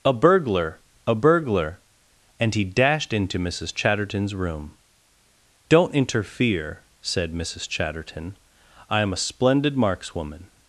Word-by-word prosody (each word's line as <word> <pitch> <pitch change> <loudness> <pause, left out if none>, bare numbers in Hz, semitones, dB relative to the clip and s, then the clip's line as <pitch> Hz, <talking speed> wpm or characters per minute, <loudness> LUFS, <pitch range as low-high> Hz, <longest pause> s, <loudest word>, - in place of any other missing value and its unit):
"A 135 - +4
burglar 125 - +3 0.2
a 115 - +3
burglar!" 110 - +2 0.6
and 110 -2 +1
he 105 - +1
dashed 135 +11 +2
into 100 -3 -1
Missus 90 -1 -5
Chatterton's 100 -1 -1
room. 80 -6 -7 0.9
"Don't 165 0 +6
interfere," 110 - -1 0.2
said 85 -1 -2
Missus 85 -1 -6
Chatterton. 80 +3 -6 0.5
"I'm 105 -2 +1
a 90 - -1
splendid 140 +3 +2
markswoman." 90 - -3
105 Hz, 110 wpm, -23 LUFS, 90-130 Hz, 0.9 s, Don't